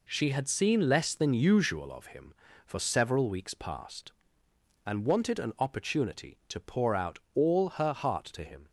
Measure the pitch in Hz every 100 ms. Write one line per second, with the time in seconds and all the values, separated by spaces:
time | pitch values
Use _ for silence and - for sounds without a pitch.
0 | - - 151 135 139 - 202 226 143 147
1 | 160 - 151 120 151 208 - 76 69 64
2 | - 71 67 - - - _ - - 131
3 | 117 131 120 95 92 - - 71 - -
4 | - _ _ _ _ _ _ _ - 104
5 | 110 208 233 233 113 - 135 - - 156
6 | 110 - 69 - _ 107 - 127 120 98
7 | 87 - _ - 160 180 190 - 156 139
8 | 139 87 - - 76 69 71